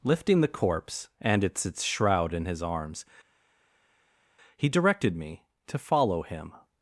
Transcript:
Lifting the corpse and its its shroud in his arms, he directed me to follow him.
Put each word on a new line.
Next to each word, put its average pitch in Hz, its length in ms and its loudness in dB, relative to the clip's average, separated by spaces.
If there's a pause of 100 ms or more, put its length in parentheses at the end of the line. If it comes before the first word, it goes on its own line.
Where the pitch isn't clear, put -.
Lifting 170 380 4
the 151 60 4
corpse - 640 -2 (100)
and 104 240 2
its 92 200 -2
its - 200 -6
shroud 90 500 2
in 82 120 -4
his 85 180 -6
arms, 80 420 -8 (1500)
he 147 140 0
directed 170 460 2
me 78 300 -10 (200)
to - 140 -8
follow 110 420 0
him. 82 320 -12 (280)